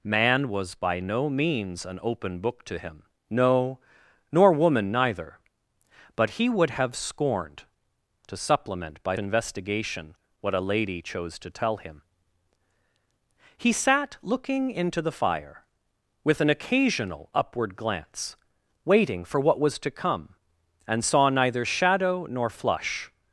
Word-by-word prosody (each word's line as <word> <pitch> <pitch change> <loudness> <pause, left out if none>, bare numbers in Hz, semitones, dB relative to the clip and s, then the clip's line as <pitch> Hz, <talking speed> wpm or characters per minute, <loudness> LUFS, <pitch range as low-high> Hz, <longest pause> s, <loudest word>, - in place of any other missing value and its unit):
Man 120 +6 +4
was 95 -3 -4
by 90 -1 -2
no 110 +11 -2
means 130 - -1
an 95 0 -10
open 95 -6 -5
book 120 +5 -4
to - - -7
him 85 -4 -13 0.3
"no, 125 +2 +3 0.5
nor 190 +6 +9
woman 145 - +3
neither," 125 -5 0 0.8
but 115 - 0
he 240 - +4
would 175 -9 +3
have 130 -1 -1
scorned 115 - -3 0.6
to - - -11
supplement 85 -5 -2
by 95 0 -1
investigation 100 -5 -3 0.3
what 100 - -3
a 95 - +1
lady 95 -3 -1
chose 85 +1 -8
to - - -13
tell 110 -2 -2
him. 75 -4 -17 1.5
He 240 0 +3
sat 270 +5 +3
looking 265 +1 -2
into 175 -6 -2
the 165 0 -2
fire, 75 - -3 0.6
with 155 +2 +3
an 150 -1 +5
occasional 150 - 0
upward 110 -6 -2
glance, 110 -8 -5 0.5
waiting 190 - +4
for 140 - -1
what 150 +2 +4
was 150 -2 +1
to - - -3
come, - - -4 0.5
and 110 +1 -1
saw 140 -2 +6
neither 125 -2 +2
shadow 180 -1 +2
nor 120 -1 -2
flush. 110 - -3
120 Hz, 135 wpm, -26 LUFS, 95-155 Hz, 1.5 s, nor